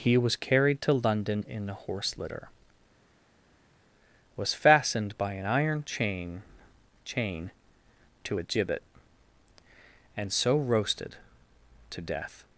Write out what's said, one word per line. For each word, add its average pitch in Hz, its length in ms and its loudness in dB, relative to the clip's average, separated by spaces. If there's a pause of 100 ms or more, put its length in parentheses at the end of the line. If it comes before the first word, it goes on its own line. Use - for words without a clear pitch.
He 120 140 6
was 120 180 2
carried 139 460 2
to 151 120 2
London 107 540 0
in 104 220 -6
a 98 60 -6
horse - 420 -6
litter, - 300 -8 (1900)
was - 160 -2
fastened 120 640 4
by 101 160 -2
an 95 140 -6
iron 151 360 0
chain 92 600 -4 (600)
chain 98 480 -6 (760)
to 101 140 -4
a 87 60 -4
gibbet, 92 400 -2 (1300)
and 101 160 -4
so 135 260 2
roasted 117 560 0 (760)
to 90 100 -8
death. 80 420 -8 (140)